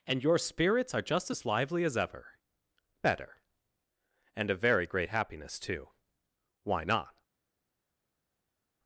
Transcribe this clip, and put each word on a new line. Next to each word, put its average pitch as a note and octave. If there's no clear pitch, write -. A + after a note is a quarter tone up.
"And C3
your D#3+
spirits G#3
are A2+
just -
as -
lively C#3
as C#3
ever?" E2
"Better." -
"And G#2
a G2
very F#2+
great F2
happiness, F2
too." D2+
"Why F2+
not? G2